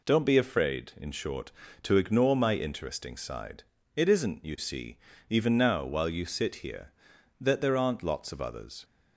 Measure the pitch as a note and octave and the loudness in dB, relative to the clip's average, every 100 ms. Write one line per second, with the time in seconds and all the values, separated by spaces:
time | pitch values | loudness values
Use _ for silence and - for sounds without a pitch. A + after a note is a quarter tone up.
0 | - D3+ C#3+ C3+ B2+ - D2+ C2 A#1+ - | 4 2 6 4 4 2 2 0 -8 -10
1 | D2 - D2+ C2+ - - - - - G2 | -10 -6 -6 -6 -8 -18 -20 -16 4 4
2 | F2 A2 C3 C3+ A2+ G#2+ D2+ - C2 - | 6 4 6 4 2 0 -4 -6 -10 -10
3 | B1+ B1 - B1 G#1+ - _ _ _ - | -10 -12 -10 -8 -10 -16 _ _ _ -2
4 | E3+ G#3 A#2+ - D#2 D2+ - C2+ A#1 - | 4 4 2 -4 -8 -8 -6 -8 -10 -16
5 | - - _ A2+ A#2 A#2 B2 F2+ C2 D2+ | -20 -20 _ 0 2 2 2 0 -2 -2
6 | E2 E2+ E2+ - A2+ - C2+ G1+ - _ | -2 -2 -6 -4 -4 -4 -12 -12 -16 _
7 | - - _ _ C3 C#3 C#3 C3 B2+ A#2 | -20 -20 _ _ 0 2 2 2 0 -2
8 | F2 D2 - C#2+ B1 A#1 A1 - - _ | -4 -4 -6 -8 -8 -8 -14 -18 -18 _
9 | _ | _